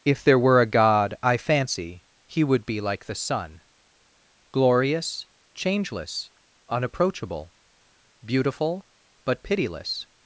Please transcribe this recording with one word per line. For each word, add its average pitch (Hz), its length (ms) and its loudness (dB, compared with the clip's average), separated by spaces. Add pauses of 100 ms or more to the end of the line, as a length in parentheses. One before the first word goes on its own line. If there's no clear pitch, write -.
If 143 200 0
there 135 160 8
were 127 200 6
a 120 60 6
God 107 560 4
I 123 160 2
fancy 95 640 -4 (240)
He - 180 -2
would 131 220 2
be 107 160 -6
like 101 240 -6
the - 80 -8
sun, 82 480 -8 (880)
glorious, 135 760 0 (260)
changeless, 190 760 -6 (380)
unapproachable, 117 800 -4 (760)
beautiful, 139 600 -4 (380)
but 127 180 -4
pitiless! 123 640 -6 (180)